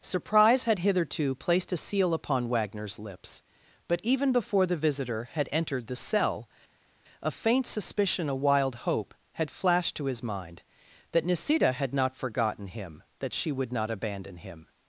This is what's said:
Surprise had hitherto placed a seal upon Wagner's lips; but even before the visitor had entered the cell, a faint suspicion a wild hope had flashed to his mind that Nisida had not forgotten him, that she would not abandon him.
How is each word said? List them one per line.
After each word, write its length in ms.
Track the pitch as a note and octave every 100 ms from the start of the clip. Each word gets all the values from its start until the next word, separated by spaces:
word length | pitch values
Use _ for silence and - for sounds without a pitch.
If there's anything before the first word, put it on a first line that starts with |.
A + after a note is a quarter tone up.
Surprise 600 | - F3+ - G#3+ G#3+ B3+
had 160 | A#3 G3+
hitherto 560 | F#3 F3+ D#3+ - C#3+
placed 360 | C3 - F3 -
a 60 | F3
seal 380 | - G3+ F3+
upon 340 | D#3+ - C3 A#2+
Wagner's 480 | A#2+ G#2+ G#2+ G#2 -
lips; 460 | G#2 F#2 - - _ _ _ _ -
but 140 | E3+
even 280 | A3+ C4 C4+
before 340 | B3 - G3
the 100 | F3+
visitor 500 | E3 D3+ C#3 B2 A2
had 220 | A#2+ D#3+ C#3+
entered 340 | D#3+ E3 C3
the 100 | A#2
cell, 540 | B2+ - G#3+ C#3 F2+ A#2+ _ _ _ _ _ _ _
a 80 | D3+
faint 360 | - A3+ B3+ B3+
suspicion 640 | G#3+ - - G3 - D3+
a 60 | C3+
wild 380 | C#3 C#3 C3+ A#2+ -
hope 260 | C3+ G2+ - _
had 180 | - D#3
flashed 460 | - F#3 F3 F3 -
to 100 | C#3
his 160 | A#2+
mind 400 | A#2+ G2 F2 E2+ _ _ _ - _
that 140 | E3+ D#3+
Nisida 460 | F3+ - D#4 D#3
had 200 | C3 C3+
not 240 | C3+ C3 -
forgotten 520 | B2+ A2 A2+ - G2+
him, 340 | A2 F2+ D#2 _ _
that 160 | C3
she 180 | - E3
would 200 | C3+ B2
not 180 | A#2+ G#2+
abandon 480 | G#2 A2 G2+ F#2+ F2+
him. 320 | F#2+ E2 D#2+ _